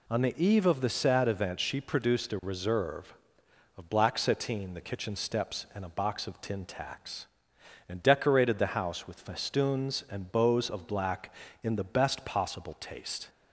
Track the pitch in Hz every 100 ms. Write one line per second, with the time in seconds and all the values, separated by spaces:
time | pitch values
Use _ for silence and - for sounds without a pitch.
0 | _ 117 127 139 180 220 180 139 127 -
1 | 139 127 123 101 98 90 - 135 - 139
2 | 120 120 - 101 95 92 95 113 85 78
3 | - - _ _ _ _ _ - 82 107
4 | 113 - - 113 - 107 95 87 - 123
5 | - 101 - 110 98 - - 101 90 92
6 | 104 104 - - - 98 90 - 69 65
7 | - - - _ _ _ - - - 92
8 | 131 139 147 135 123 104 98 - 90 87
9 | - - - 90 - 143 139 135 135 135
10 | - 101 92 113 117 120 117 101 87 104
11 | 95 92 - - - - 113 104 95 127
12 | 135 - - 101 95 - 82 78 - -
13 | - - - _ _